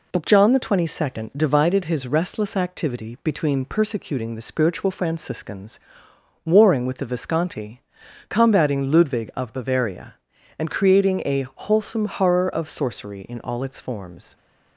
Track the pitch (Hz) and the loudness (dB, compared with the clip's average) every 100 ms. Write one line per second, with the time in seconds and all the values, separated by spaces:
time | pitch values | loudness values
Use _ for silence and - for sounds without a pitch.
0 | _ 180 - 202 208 262 - 190 165 - | _ -6 4 6 6 4 2 0 0 -2
1 | 139 - 110 143 151 147 160 190 160 156 | -4 -4 -8 -2 2 4 4 0 -2 -4
2 | 123 151 175 - 208 196 180 - 151 120 | 0 -2 -2 -4 -4 -2 -4 -2 -4 -4
3 | 110 120 - 139 151 139 131 - 214 208 | -8 -6 -6 -2 0 0 -2 -2 -2 -2
4 | - 131 113 110 - - 160 - 196 - | -4 -4 -4 -6 -8 0 0 2 -4 -2
5 | 170 165 - 180 - 113 110 - _ - | -4 -4 -6 -8 -8 -10 -12 -18 _ -20
6 | - _ _ _ - 180 220 135 123 131 | -20 _ _ _ 4 6 6 4 -2 -4
7 | 120 120 - 165 175 - 107 123 _ _ | -6 -6 -2 -2 -2 -6 -10 -14 _ _
8 | - - _ 208 233 202 147 139 135 160 | -20 -20 _ 2 4 6 4 2 4 4
9 | 156 120 107 - 123 131 120 131 117 90 | 4 0 -4 -6 -6 -6 -2 0 0 -4
10 | - _ _ _ _ - 160 - 196 196 | -14 _ _ _ _ -8 -6 2 4 6
11 | 190 185 - 139 131 - - 214 214 - | 4 0 0 -2 -2 -10 0 0 0 -4
12 | 202 - 185 180 185 - 156 - 131 - | -4 0 2 2 0 -2 -6 -4 -4 -4
13 | 104 101 95 120 - 120 131 - - 110 | -12 -12 -10 -10 -6 -6 -6 -8 -8 -8
14 | 90 85 - - _ _ _ | -8 -14 -18 -20 _ _ _